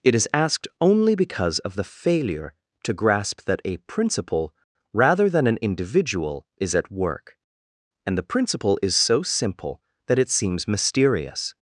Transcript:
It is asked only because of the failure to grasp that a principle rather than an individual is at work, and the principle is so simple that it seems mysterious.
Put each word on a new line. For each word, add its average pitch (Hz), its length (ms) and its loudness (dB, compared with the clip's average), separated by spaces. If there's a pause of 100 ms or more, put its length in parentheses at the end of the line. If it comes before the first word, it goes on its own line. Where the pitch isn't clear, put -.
It 123 120 4
is 107 180 0
asked 156 340 0 (120)
only 214 360 4
because 98 440 0
of 98 160 -8
the 98 80 -2
failure 95 680 -2 (300)
to 117 100 -2
grasp 101 520 0
that 95 180 0
a 92 140 -4
principle - 760 -4 (400)
rather 175 360 2
than 160 180 2
an 117 140 2
individual 92 840 -2 (120)
is 92 160 -4
at 87 180 0
work, 95 460 -6 (680)
and - 120 0
the 185 60 -2
principle 180 580 0
is 95 140 -2
so 117 260 2
simple 95 580 -6 (280)
that 127 120 2
it 127 100 0
seems 90 380 -2
mysterious. 104 840 -2 (220)